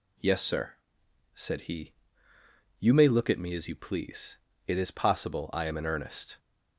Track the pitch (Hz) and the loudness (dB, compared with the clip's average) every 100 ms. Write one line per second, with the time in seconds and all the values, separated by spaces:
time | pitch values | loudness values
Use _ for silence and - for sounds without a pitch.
0 | _ _ 95 95 - 73 53 - _ _ | _ _ 0 2 0 -2 -4 -12 _ _
1 | _ _ _ - - 76 - 82 76 _ | _ _ _ -10 -6 -6 -6 -8 -8 _
2 | _ _ _ _ _ _ _ _ 107 143 | _ _ _ _ _ _ _ _ 6 8
3 | 147 117 - - 87 87 - 80 - 92 | 8 6 2 -2 -2 -4 -4 -8 -4 -4
4 | - - - - _ _ - 92 92 - | -4 -10 -12 -14 _ _ -4 -2 -2 0
5 | 107 95 87 78 73 78 80 78 80 78 | 0 2 -2 -6 -6 -4 -4 -4 -2 -4
6 | 71 - - - _ _ _ | -6 -10 -12 -16 _ _ _